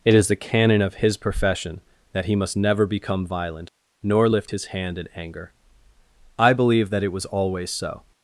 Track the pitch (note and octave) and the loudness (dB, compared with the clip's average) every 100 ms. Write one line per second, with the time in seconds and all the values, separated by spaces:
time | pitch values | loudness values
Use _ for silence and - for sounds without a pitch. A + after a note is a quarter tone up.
0 | A2+ A2 G2+ G#2 - A2+ A2+ G#2 G2 - | 6 4 4 -2 0 2 4 4 0 0
1 | A2 G#2 G#2+ - G2 F#2 E2+ D#2+ _ _ | -2 0 -6 -2 -2 -2 -8 -12 _ _
2 | _ F#2+ F2+ G#2 F#2+ G2+ G#2 G#2 G2+ G2+ | _ -6 -2 -2 0 0 0 2 0 -2
3 | - F#2+ F2+ F2+ F2 D#2+ E2+ _ _ _ | -4 -6 -4 -6 -6 -10 -16 _ _ _
4 | G2+ G#2 A2+ A2 - G2 - F#2+ F#2 F2+ | 0 2 4 2 -2 -10 -8 -6 -6 -8
5 | F2 - E2 E2 F2 _ _ _ _ _ | -10 -12 -12 -14 -18 _ _ _ _ _
6 | _ _ - - A#2 B2 B2 A2+ G2 G2+ | _ _ -20 2 4 6 4 4 2 0
7 | G2 F#2 - G2 F#2+ F#2 F2+ - F2 - | -2 -4 -4 -2 -2 -2 -6 -8 -8 -10
8 | _ _ | _ _